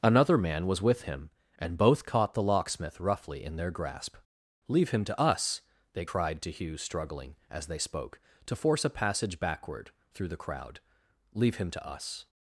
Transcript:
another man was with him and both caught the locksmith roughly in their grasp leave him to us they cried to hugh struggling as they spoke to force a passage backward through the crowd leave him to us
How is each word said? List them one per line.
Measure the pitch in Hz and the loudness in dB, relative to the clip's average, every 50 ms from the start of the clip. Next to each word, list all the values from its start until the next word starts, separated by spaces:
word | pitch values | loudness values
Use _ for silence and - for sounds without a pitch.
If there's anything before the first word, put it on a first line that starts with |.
| - | 8
another | 113 113 123 143 - 175 | 8 8 8 8 8 6
man | 123 92 82 76 80 87 | 4 4 2 0 0 0
was | 92 95 90 | 0 0 4
with | 98 120 123 - - | 4 4 4 4 0
him | - 69 67 76 80 _ _ _ _ _ _ | -8 -6 -6 -10 -14 _ _ _ _ _ _
and | - 85 85 | -6 -6 2
both | 82 104 113 147 - - | 6 8 8 6 6 0
caught | - - 117 107 - - | 0 2 2 2 2 0
the | 117 | 0
locksmith | 101 101 101 95 - - - - 82 78 - - | 2 4 4 2 2 0 -6 -6 -6 -8 -8 -4
roughly | 87 98 101 - - - 73 69 - | 0 0 0 -2 -4 -12 -10 -8 -8
in | 76 80 | -8 -4
their | 80 85 90 | -4 -4 -4
grasp | 82 - 82 71 65 - - - - - _ _ _ _ _ _ _ _ _ | -4 -4 -6 -6 -6 -8 -12 -12 -14 -16 _ _ _ _ _ _ _ _ _
leave | - 127 175 175 - | 0 2 2 2 4
him | - 110 101 | 2 0 0
to | 110 - - | -2 0 0
us | 151 160 101 - - - - - _ _ _ _ _ _ _ | 2 2 2 0 -2 -4 -4 -6 _ _ _ _ _ _ _
they | 92 | -8
cried | 87 - - 92 85 78 80 76 | -8 -2 -2 -2 0 0 -2 -4
to | - 87 | -6 -10
hugh | 78 - 92 80 80 | -6 -6 -6 -6 -6
struggling | 76 - - - 85 78 69 78 69 65 69 71 _ _ _ | -8 -8 -6 -6 -6 -6 -6 -8 -10 -10 -12 -16 _ _ _
as | - 73 71 | -10 -10 -8
they | - 82 76 | -8 -6 -6
spoke | - - - 76 62 - - _ _ _ _ _ _ | -6 -6 -6 -8 -8 -8 -14 _ _ _ _ _ _
to | - 123 | -8 -8
force | - - 156 156 151 - | 0 2 2 2 2 0
a | 147 | -4
passage | - - 110 104 98 - 113 101 87 - | -2 0 -2 -2 0 0 -2 -4 -4 -4
backward | 95 85 78 - - - 71 57 - - _ _ _ _ _ | -4 -4 -4 -6 -8 -12 -12 -12 -12 -16 _ _ _ _ _
through | - 98 85 | -6 -6 -6
the | 87 | -6
crowd | - - - 71 69 67 62 - - _ _ _ _ _ _ _ _ _ _ | -8 -8 -8 -8 -8 -10 -14 -16 -20 _ _ _ _ _ _ _ _ _ _
leave | _ 104 120 117 110 | _ 2 2 2 2
him | - 98 87 | 0 -6 -6
to | 82 90 - | -6 -8 -10
us | 76 69 - - - - - - _ _ _ | -10 -10 -10 -10 -12 -12 -12 -16 _ _ _